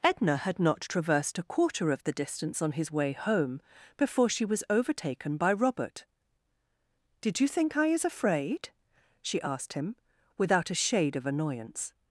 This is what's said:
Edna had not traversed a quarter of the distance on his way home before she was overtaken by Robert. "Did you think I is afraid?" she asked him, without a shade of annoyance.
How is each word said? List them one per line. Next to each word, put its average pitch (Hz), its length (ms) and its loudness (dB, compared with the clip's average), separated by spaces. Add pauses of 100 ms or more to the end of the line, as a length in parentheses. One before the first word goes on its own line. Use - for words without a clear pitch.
Edna 190 340 4
had 180 220 -2
not 165 300 4
traversed 160 500 0
a 170 40 -6
quarter 320 480 0
of 135 140 -2
the 151 80 0
distance 151 500 -4
on 151 100 0
his 156 180 -4
way 143 220 0
home 143 480 0 (360)
before 254 320 2
she - 160 -2
was 208 260 -2
overtaken 165 680 -2
by 175 160 2
Robert. 208 520 -2 (1160)
"Did 220 200 -2
you 277 80 4
think 311 280 0
I 302 100 4
is 320 180 2
afraid?" 190 680 -2 (500)
she - 200 -2
asked 139 340 -6
him, 160 240 -4 (400)
without 185 340 2
a 175 40 -2
shade 156 420 2
of 127 80 -4
annoyance. 139 680 -4 (160)